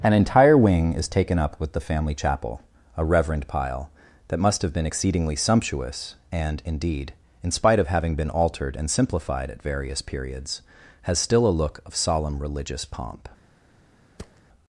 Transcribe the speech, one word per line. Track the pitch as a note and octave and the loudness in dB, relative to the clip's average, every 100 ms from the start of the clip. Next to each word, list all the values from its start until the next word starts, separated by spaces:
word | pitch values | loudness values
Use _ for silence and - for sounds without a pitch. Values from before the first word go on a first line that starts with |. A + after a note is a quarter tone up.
An | A2 | 4
entire | G#2+ B2 C3 C#3+ D3+ | 4 6 8 8 8
wing | G#2+ E2+ E2 | 8 4 2
is | - - | -2 -2
taken | G2 F2+ F2 | -2 0 0
up | D2+ - | 0 -4
with | D2+ | -6
the | - - | -6 -4
family | D#2 D#2 | -2 -2
chapel, | C#2+ D2 C2+ A1+ A#1 _ _ _ - | -2 -2 -2 -6 -10 _ _ _ -6
a | |
reverend | D#2+ E2+ E2 D#2 - | 2 2 2 -4 -4
pile, | D2 C2+ B1+ C#2 _ - _ - | -6 -4 -6 -12 _ -20 _ -6
that | E2+ | 0
must | G2+ G2+ | 0 0
have | F2+ | -2
been | E2 D#2 | -2 -4
exceedingly | - F#2+ F2 D#2+ D2+ | -2 -2 0 -2 -2
sumptuous, | - A2+ - C#2 B1+ - - - _ | 2 2 2 -6 -8 -10 -16 -18 _
and, | F2 D#2 D2+ | -4 -4 -4
indeed, | - D2+ E2+ C#2+ C#2 - _ _ | -6 -4 -4 -4 -8 -14 _ _
in | F2 | -6
spite | - A2 A2 | 2 4 4
of | E2 | 2
having | F2+ E2 D#2 | 0 0 -2
been | D2+ | -2
altered | D#2+ E2+ - C2+ C2 | 0 0 0 -8 -6
and | D#2 | -4
simplified | - C3 F2 - C2+ C2 | 0 0 -2 -4 -6 -6
at | A1+ | -8
various | D2+ C#2 C2+ C2+ | -6 -6 -6 -8
periods, | - C#2+ C2 C2+ C#2 - _ - - - | -8 -8 -8 -10 -10 -12 _ -20 -20 -10
has | - F2 | -4 -2
still | - A#2 A#2 | 2 4 4
a | E2 | 2
look | D2+ - - | -2 -4 -12
of | - | -4
solemn | - D#2+ D2+ C#2+ | -2 0 -2 -4
religious | D2 C#2+ C#2 - - | -6 -6 -8 -10 -10
pomp. | - A#1 - - - _ _ _ _ _ _ _ - - _ _ _ | -10 -10 -12 -20 -20 _ _ _ _ _ _ _ -20 -20 _ _ _